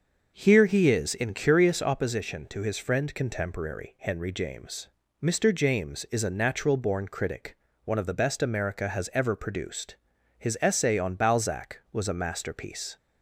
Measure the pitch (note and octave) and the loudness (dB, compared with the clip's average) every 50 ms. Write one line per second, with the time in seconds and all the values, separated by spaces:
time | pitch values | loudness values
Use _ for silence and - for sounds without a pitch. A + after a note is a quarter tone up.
0 | _ _ _ _ _ _ _ - - G3 G#3 A3 G#3+ F#3 G3 G3+ F3+ D3 A#2 F2 | _ _ _ _ _ _ _ 2 6 8 10 10 8 8 6 6 6 6 4 4
1 | D2 - - - B2 A2 G2 - - C#3+ D3+ F3 F3+ F3 E3+ - - - C#3 - | 0 -4 -4 -4 -4 -4 -4 0 2 4 6 6 6 4 4 0 -2 -2 0 0
2 | C3+ A#2 A#2+ G#2+ F#2 - - E2 C#2+ - - G2+ G2+ A2 G2 - - - B2+ C3+ | -2 -2 -2 -4 -4 -4 -8 -10 -12 -10 -8 -4 -4 -4 -4 -4 -2 0 0 0
3 | C#3+ D3 - - C#3 A#2+ - - E2+ F2 E2+ F2+ D#2+ D#2 C2+ G1+ - - _ _ | 0 -4 -4 -4 -4 -4 -2 -4 -6 -4 -4 -6 -6 -6 -6 -8 -12 -14 _ _
4 | - - F#2 E2+ E2+ F#2+ F#2 - F#2 C#2+ B1+ A#1 - - - - - _ _ _ | -6 -4 -4 -2 -4 -4 -2 -4 -4 -4 -6 -12 -14 -12 -12 -12 -12 _ _ _
5 | _ _ _ _ - D#3+ F3 - - A3 F#3+ D#3+ D3 C3+ C3 G#2+ D#2+ C#2+ C#2+ - | _ _ _ _ -2 -2 0 4 2 2 4 4 2 2 2 0 -2 -4 -8 -12
6 | - _ - A2+ A2+ F#2 F#2 G2+ A2+ B2+ B2+ - - D3 C#3 C3 A#2 G#2+ G2 G2 | -8 _ -2 -2 0 -2 0 0 -2 -2 -2 0 2 2 2 2 2 0 -2 -2
7 | G2 - - - G#2+ F2+ - - _ - - _ _ _ _ _ _ - A2 A2 | -4 -6 -4 -4 -2 -2 -2 -6 _ -16 -18 _ _ _ _ _ _ -2 -2 -2
8 | F#2+ F2+ F#2 - A2+ C#3 - - C#3+ B2 A2+ G#2 G2+ G2+ G2 - G2+ G2 G2 G2 | -2 -2 0 0 0 0 0 -2 -2 -2 0 -2 -2 -2 -2 -4 -6 -4 -2 -4
9 | F2 - - B2+ C3 A#2+ G#2 - - A2 G2+ F2+ B1 G1+ - - - - - _ | -6 -2 -2 0 0 0 -2 -2 -4 -6 -6 -6 -8 -6 -10 -12 -14 -14 -18 _
10 | _ _ _ _ _ _ _ _ - A#2+ A2 - - F#3+ F#3+ - - B2 G#2+ G2 | _ _ _ _ _ _ _ _ -4 -4 -2 2 0 0 2 2 2 2 2 2
11 | F2+ F#2+ F#2 F#2 A2+ A2+ A#2 A#2+ G#2+ F#2+ D#2 B1 - _ - - _ _ - A2 | 0 -2 0 2 2 4 4 2 2 0 -4 -6 -10 _ -18 -20 _ _ -6 -4
12 | G2 G2+ F2 F2 F2 E2+ E2 - - F#2 - - - - - - - - - _ | -4 -2 -2 -2 -2 -4 -4 -6 -8 -8 -10 -8 -12 -12 -10 -10 -10 -10 -12 _
13 | _ _ _ _ | _ _ _ _